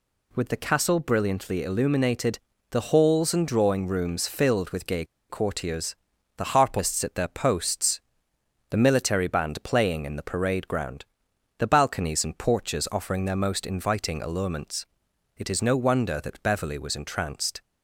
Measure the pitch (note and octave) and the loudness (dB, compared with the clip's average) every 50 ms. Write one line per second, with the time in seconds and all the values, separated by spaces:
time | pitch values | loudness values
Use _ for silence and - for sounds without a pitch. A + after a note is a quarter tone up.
0 | _ _ _ _ _ _ _ B2+ A#2+ - - - - - D3+ C#3+ - - F3 E3+ | _ _ _ _ _ _ _ -4 -4 -4 -4 -6 0 0 0 0 2 2 2 0
1 | D3+ - A#2+ A2 G#2 G2+ F#2+ F#2+ - - F#2+ F2 C#2+ F#2 F#2+ G#2 C3 C#3+ C#3+ C3+ | 2 2 2 2 4 2 0 -2 -4 -4 -4 -4 -2 -2 0 0 2 2 2 2
2 | C3 B2 A#2+ - - A#2 G#2+ - _ _ _ _ _ _ - A#2+ - - - D#3 | 2 0 0 0 -2 -4 -4 -4 _ _ _ _ _ _ -4 -4 0 4 6 6
3 | D#3 D#3 D#3+ D#3+ E3 D#3+ - F3 E3+ - B2 A2+ G#2 G2+ G2 G2 F#2+ F2+ F#2+ F#2 | 6 6 4 4 2 0 0 0 0 2 4 4 4 4 4 2 0 0 0 0
4 | F2 F2 F2 E2+ - - - - C#3+ C3+ A#2 G2 F2+ - - F#2 - - F#2+ E2+ | 0 -2 -2 -4 -4 -6 -2 0 2 2 2 0 -2 -4 -6 -6 -4 -4 -4 -4
5 | E2 _ _ _ _ _ - - A2 G2+ F#2+ - - E2+ D#2+ E2 D#2+ - - _ | -4 _ _ _ _ _ -4 -2 -2 -2 -2 -4 -4 -4 -4 -4 -6 -8 -10 _
6 | _ _ _ _ _ _ _ - - - - C3 C3 B2+ - G#2 F#2 - - - | _ _ _ _ _ _ _ -8 -6 2 4 4 4 4 2 -2 -2 -2 -2 -2
7 | - - _ - F2+ - _ - - C3+ G2+ E2+ - - - _ - - - - | -4 -4 _ -4 -4 -4 _ 0 2 2 2 2 -2 -4 -2 _ 0 -2 -2 -4
8 | _ _ _ _ _ _ _ _ _ _ _ _ _ _ - G#2 A#2+ C3+ C3+ B2+ | _ _ _ _ _ _ _ _ _ _ _ _ _ _ 2 4 6 6 6 4
9 | - - G#2+ F#2+ F#2 F2 - F2+ D#2+ D2+ D2+ - _ - - B2 A2 F#2 E2 D#2 | 2 2 0 2 2 2 0 0 0 -2 -6 -8 _ 0 2 2 2 2 0 -2
10 | D2 C#2+ D2 D2 - - - F2+ F#2 F#2+ F#2+ F#2+ - _ - E2 C#2+ B1+ C2 C#2 | -4 -6 -6 -8 -6 -6 -4 -2 0 0 -2 -2 -4 _ -4 -4 -4 -6 -8 -14
11 | - _ _ _ _ _ _ _ _ _ _ _ - A2 D#3 D3 C#3+ - - - | -18 _ _ _ _ _ _ _ _ _ _ _ 2 4 6 4 4 4 0 -2
12 | F2+ D#2+ D2+ - - D#2+ - _ - - A#2+ G2+ - - - D#2 - - - F#2+ | -2 -2 0 -2 -2 -4 -6 _ 0 2 2 2 0 -4 -4 -4 -4 -2 -4 -6
13 | - - G2 F#2+ F#2+ F#2+ F#2+ F#2+ G2 G2 F#2 - - - F#2+ F#2 - G#2 G#2+ G#2 | -4 -2 -4 -2 -2 -2 0 0 0 -2 -2 -4 -6 -4 -6 -4 -2 -2 -2 -2
14 | - - E2 D2 - - E2+ F#2 G2 F#2+ E2 D2 - _ - - - _ _ _ | -2 -6 -6 -6 -6 -4 -4 -2 -2 -2 -4 -6 -6 _ -10 -10 -10 _ _ _
15 | _ _ _ _ _ _ _ - G#2 - G2 - A2 A#2 C3 C3+ A#2+ B2+ B2+ C3 | _ _ _ _ _ _ _ -10 -6 -4 -2 0 2 2 2 2 2 2 2 2
16 | A#2 F#2 D#2 D2 - - - - _ A2 G#2 - - D2+ D2 C#2+ D2 C#2+ - - | 2 0 -2 -4 -4 -8 -12 -2 _ 0 0 0 -2 -6 -6 -6 -6 -6 -6 -6
17 | D2 - - - F2 D2 C#2 - - - _ - _ _ _ _ | -8 -6 -4 -4 -4 -4 -6 -6 -6 -6 _ -8 _ _ _ _